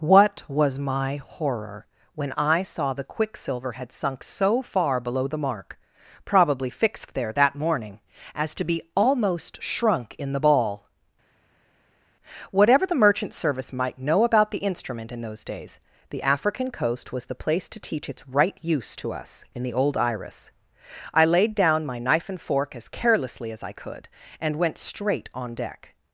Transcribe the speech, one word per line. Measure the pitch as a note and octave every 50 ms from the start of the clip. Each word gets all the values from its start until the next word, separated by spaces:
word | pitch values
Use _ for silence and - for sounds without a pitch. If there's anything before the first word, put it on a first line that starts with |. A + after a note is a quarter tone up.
"What | D#3 D3+ F#3 G3 G#3 G#3 - - -
was | - C#3 D3 D3+ C#3 C3 C#3
my | C#3+ C#3 C3 C3+ C3+ C3+ C#3+
horror | C#3+ - - - - D#3+ C#3+ B2 A2 G#2 G#2 G2+ G#2 - _ _ _ _ _ _
when | D3+ C#3+ C#3 -
I | D3+ D3 D3+ D#3+ F3 F#3+
saw | - - - D3+ C3+ C3
the | C3 C3+
quicksilver | - - - A3 G#3+ - - - - B2+ B2 B2+ B2+ A2
had | B2+ C3 -
sunk | - - - C#3 C3+ - -
so | - - - G3 G3 A3 B3+ B3+
far | - - F#3+ E3+ D3 C3 B2
below | A#2+ B2 B2 C3 C3
the | C#3 D#3
mark, | D3+ D3 C3+ A#2 G2+ - _ - _ _ _ _ _ - - - - -
probably | - G#3 F#3+ F3 D3 C#3 B2+ C3 B2+
fixed | - - - G#3 - - - - _
there | C#3 A#2+ G#2+ A2
that | C#3+ C#3+ C#3 -
morning, | C#3+ D3 E3 D#3+ B2+ A2 G#2+ G2 - _ _ _ - - - -
as | - D#3 D#3 -
to | - F3
be | D3+ E3+ E3 - _ _
almost | G3 G#3 B3+ C#4+ B3+ A3 F#3+ F3 E3 - - - -
shrunk | - - - - A#3+ A3+ F3+ C3 A#2 _ -
in | - C#3+ C3+ C#3
the | C#3
ball! | C#3 D3+ D3+ C3 A#2 G#2 G2+ G#2 _ _ _ _ _ _ _ _ _ _ _ _ _ _ _ _ _ _ _ _ _ _ _ _ _ _ _ _ _ - - - - -
Whatever | - F#3+ G#3 G#3+ B3 C#4+ F#4
the | - E4+ C#4
merchant | G#3+ G#3 G3 - G#3+ -
service | - - - D#3 C3 B2+ B2 -
might | - B2+ B2+ B2+ - -
know | B2+ C#3+ D#3+ F#3+ A3+
about | A#3+ A3+ G#3+ G#3+ G#3+
the | - - -
instrument | G3+ F3+ - - - B2 A#2 A2+ A2+
in | B2+ A#2
those | A#2 A2 G#2+ -
days, | - - G#2 F2 D#2 G2+ - - _ _ _ _ _ _
the | - C#3
African | - C#3 C#3+ - - G3+ - - B3+ C4
coast | - - D3 A#2 A#2+ - - - -
was | B2+ -
the | _ B2 _
place | - D3+ D#3 F3+ - -
to | - G#3
teach | - - - D3 - -
its | - - - C3+
right | B2+ C#3 D#3+ G3+ - -
use | - E3 E3 C3+ - - -
to | - - A#2
us | F#2 C#2 - - - - - _ _
in | A#2+
the | B2+ B2+
old | G#2+ B2 C3+ D3 C#3
Iris. | A2+ A#2 A#2+ A#2 G2 F2+ - - - - - _ _ _ _ _ _ - - - - - - -
I | D#3+ D#3+
laid | E3 E3+ F3 G3+ A3+ G#3
down | - F#3 E3 D#3 D#3 D#3
my | C#3+ B2 A#2+
knife | A#2+ B2+ D3 E3+ - -
and | F#3+ F3
fork | - - D3+ C3+ C#3+ - -
as | B2 - -
carelessly | - - - A#3+ A3+ F#3 C3 B2 - - A#2+ A2+
as | A2 -
I | - F#2+
could, | - - - - - - - - _ - - - - -
and | - D#3 D3
went | D3+ F3 D#3+ -
straight | - - - - - G3+ G#3 F3 A#2 - -
on | - B2+ B2 A#2+ A#2+
deck. | - A#2+ E2 C#2+ _ - - _ _ _ _